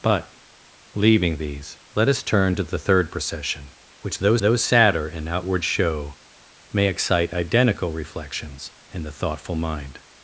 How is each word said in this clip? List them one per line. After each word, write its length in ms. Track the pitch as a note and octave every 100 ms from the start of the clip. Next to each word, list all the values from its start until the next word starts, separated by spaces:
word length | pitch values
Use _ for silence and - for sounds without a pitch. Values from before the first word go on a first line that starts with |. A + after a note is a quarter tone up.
But, 320 | A2+ F#2+ - - - - - - -
leaving 420 | G#2 G#2+ A2 F2 D2+
these, 400 | D2+ C#2+ C#2+ - -
let 140 | G#2+ A2+
us 140 | C3
turn 320 | - G#2+ F#2+
to 80 | F2+
the 160 | E2+ E2
third 320 | - F#2+ E2
procession, 640 | - - D#2+ D2+ - C#2+ - - -
which, 180 | G2 -
though 180 | G2 A2+
though 180 | G2+ A#2
sadder 520 | - A#2+ A2 E2 D#2
in 200 | E2 D#2
outward 360 | F2+ F#2 F#2
show, 520 | - - F2 D#2 D2 - - - - - -
may 160 | G2+ G2+
excite 440 | F2 - F2 F2
identical 580 | F2 E2 A#2 B2+ - F2
reflections 800 | D#2+ D2 F2 D2 - D2+ C2+ - - -
in 120 | F2+
the 80 | D#2
thoughtful 440 | D2+ E2+ D#2 - E2
mind. 440 | D#2+ D#2 C#2 C#2 - -